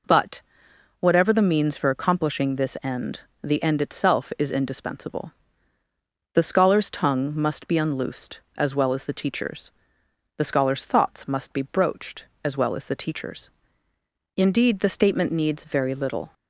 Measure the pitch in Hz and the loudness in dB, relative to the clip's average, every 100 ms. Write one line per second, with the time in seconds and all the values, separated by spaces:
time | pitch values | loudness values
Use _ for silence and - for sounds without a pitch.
0 | - 165 - - _ _ _ _ _ _ | 4 4 4 -14 _ _ _ _ _ _
1 | 180 175 185 220 196 156 151 - 143 135 | 4 4 6 4 4 4 2 0 0 0
2 | - 180 151 - 139 135 135 - 135 127 | 0 2 0 0 -2 0 -2 -2 -4 -4
3 | - - - _ 147 147 160 151 147 - | -6 -10 -16 _ -2 0 2 0 -2 2
4 | 190 123 - - 143 135 135 135 - - | 2 2 0 -4 -2 0 -2 -4 -8 -8
5 | - - 160 _ _ _ _ _ _ _ | -8 -8 -10 _ _ _ _ _ _ _
6 | _ _ _ - 165 - 185 208 202 - | _ _ _ -4 0 2 4 4 0 -2
7 | 147 131 139 151 151 151 - 165 156 135 | -2 0 -2 -2 -2 -4 -2 -2 0 -2
8 | 127 - - - _ - 143 139 131 135 | -4 -6 -14 -16 _ -4 -2 0 0 -2
9 | - 135 143 - - - - _ _ _ | -4 -6 -6 -6 -8 -10 -20 _ _ _
10 | _ _ _ - 147 147 135 135 - 233 | _ _ _ -6 0 2 2 0 2 2
11 | - - - 135 - 139 139 - 175 - | 2 -2 -6 -6 -4 -6 -2 0 0 -2
12 | - - - _ 147 135 120 117 - 139 | -14 -16 -20 _ -6 0 -2 -2 -6 -6
13 | - - - - - _ _ _ _ _ | -6 -6 -10 -12 -20 _ _ _ _ _
14 | _ _ _ - 190 190 240 196 196 - | _ _ _ 2 2 4 2 2 0 4
15 | 202 - 180 165 156 151 - 139 131 135 | 2 4 0 0 0 -2 -2 -2 -2 -2
16 | 135 95 - _ | -4 -4 -8 _